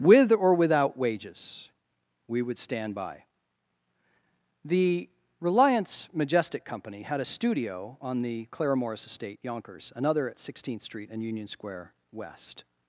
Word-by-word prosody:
With 225 - +10
or 185 -5 +7
without 155 -6 +4
wages, 115 -5 -4 0.6
we 120 +1 -1
would 120 -1 -4
stand 110 -2 -5
by. 95 - -8 1.4
The 175 +2 +2 0.3
Reliance 225 +4 +4
Majestic 165 +1 +1
Company 105 -2 -10
had 145 +2 -3
a - - -3
studio 125 - -2
on 130 -2 -3
the 115 -2 -5
Clara 140 +2 0
Morris 115 -4 -4
estate, 110 -2 -9
Yonkers; 120 -3 -9
another 145 +1 +1
at - - -10
Sixteenth 115 -6 -8
Street 105 -1 -10
and 110 0 -6
Union 110 -2 -6
Square, 95 -4 -11 0.2
West. - - -13
130 Hz, 135 wpm, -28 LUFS, 110-170 Hz, 1.4 s, With